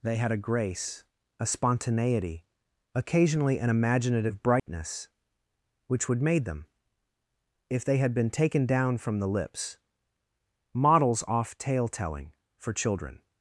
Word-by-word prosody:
They 115 0 -1
had 115 0 0
a 115 - 0
grace, 105 -3 -3 0.4
a 115 - -2
spontaneity, 115 -7 0 0.5
occasionally 150 0 +3
an 120 - 0
imaginative 115 -2 +1
brightness, 120 -10 -1 0.8
which 125 -1 -1
would 125 0 +1
made 160 -2 +2
them, 80 -5 -9 1.0
if 125 -2 -2
they 135 0 +3
had 130 -2 +2
been 115 -2 +1
taken 155 -1 +2
down 130 -2 +2
from 110 -2 -3
the 100 -1 -1
lips, 100 -3 -4 0.9
models 135 -3 +5
off 115 -1 -1
tale 130 -4 0
telling 80 -8 -7 0.2
for - - -6
children. - - -3
120 Hz, 130 wpm, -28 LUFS, 110-130 Hz, 1.0 s, models